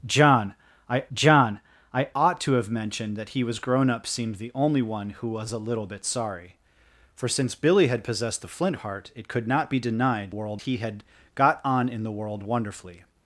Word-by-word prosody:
John 130 -5 +6 0.4
I 125 +2 0
john 130 -4 +6 0.3
I - - 0
ought 180 0 +3
to 140 - +1
have 120 -4 +1
mentioned 110 -1 -4
that 110 -2 -9
he 130 -2 -1
was 115 -2 -4
grown 130 +1 +3
up 120 -2 -2
seemed 115 -3 -3
the 115 +4 -10
only 140 0 +2
one 110 -3 -6
who 115 +3 -8
was 110 0 -6
a 120 - -4
little 110 -1 -4
bit 100 0 -13
sorry, 95 -8 -4 0.6
for 125 - -4
since 125 +1 0
Billy 175 +7 +5
had 120 -4 -1
possessed 115 +1 -3
the - - -14
Flint 185 +3 -2
Heart 100 -3 -10
it 110 - -15
could 120 -2 -3
not 130 +4 +1
be 135 - +2
denied 120 -4 -1
world 105 0 -8
he 130 +3 -3
had 110 -2 -7 0.3
got - - +5
on 130 -2 +2
in 110 -3 -7
the 110 - -5
world 105 -1 -7
wonderfully. 100 -6 -5
115 Hz, 205 wpm, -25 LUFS, 105-125 Hz, 0.6 s, John